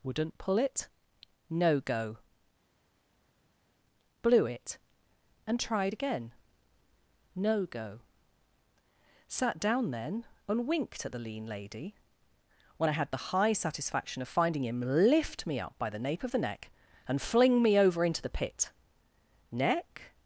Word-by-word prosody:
Wouldn't 155 +4 -4
pull 190 +1 +1
it, 270 +4 0 0.6
no 165 -3 +3
go. 115 -3 -4 2.0
Blew 235 0 +6
it, - - -7 0.7
and 230 +2 0
tried 210 -3 0
again, 220 - -4 1.0
no 205 0 +1
go. 110 - -10 1.3
Sat - - -1
down 225 - +1
then, 195 - -5 0.2
and 235 +4 0
winked 315 -4 -2
at - - -7
the 125 - -7
lean 110 -2 -9
lady, 110 - -9 0.8
when 160 -1 +3
I 155 - +2
had 150 -2 -1
the 130 - -6
high 205 +4 +4
satisfaction 150 -7 -2
of 125 - -6
finding 170 -6 +1
him 120 +1 -3
lift 185 - +4
me 145 -6 -2
up - - -8
by - - -2
the 105 0 -8
nape 145 - -3
of 255 0 -5
the 255 - +2
neck, - - -5 0.4
and 135 +2 +1
fling 245 - +6
me 210 -3 +6
over 180 -3 +5
into 170 -1 0
the - - -5
pit. - - -2 0.8
Neck 345 +1 -1
170 Hz, 140 wpm, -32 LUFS, -, 2.0 s, Blew